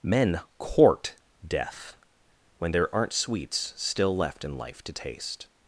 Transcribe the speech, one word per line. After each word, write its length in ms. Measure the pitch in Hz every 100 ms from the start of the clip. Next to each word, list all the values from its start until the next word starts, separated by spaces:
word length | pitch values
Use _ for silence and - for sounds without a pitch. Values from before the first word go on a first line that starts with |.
Men 360 | 85 117 110 90 - _
court 580 | - - 139 - - - _ _
death 520 | 82 76 - - - - _ _ _ _ _ _
When 120 | 85
there 220 | 85 85
aren't 180 | 107 117
sweets 600 | - - 110 - - -
still 400 | - - - 98
left 300 | 92 78 -
in 120 | 73 67
life 240 | 62 -
to 80 | -
taste. 560 | - - 58 - - - _